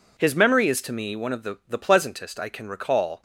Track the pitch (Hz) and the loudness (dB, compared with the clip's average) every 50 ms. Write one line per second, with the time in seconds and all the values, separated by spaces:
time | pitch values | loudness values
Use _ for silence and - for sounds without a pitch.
0 | _ _ _ _ 165 156 131 160 208 240 262 254 226 156 131 - - - 120 113 | _ _ _ _ 0 0 4 4 4 4 6 4 2 2 0 -2 -4 -6 -6 -6
1 | 110 104 104 110 113 123 127 117 110 104 101 _ _ _ 120 113 - - 196 185 | -6 -6 -6 -6 -6 -6 -6 -6 -6 -10 -10 _ _ _ -8 -6 4 4 4 4
2 | 151 120 - - 95 85 - - 90 90 - - 113 101 98 95 - - 135 113 | 4 0 -10 -12 -14 -12 -10 -10 -10 -10 -10 -12 -10 -10 -10 -8 -2 2 2 2
3 | 92 82 82 - | 2 0 -6 -10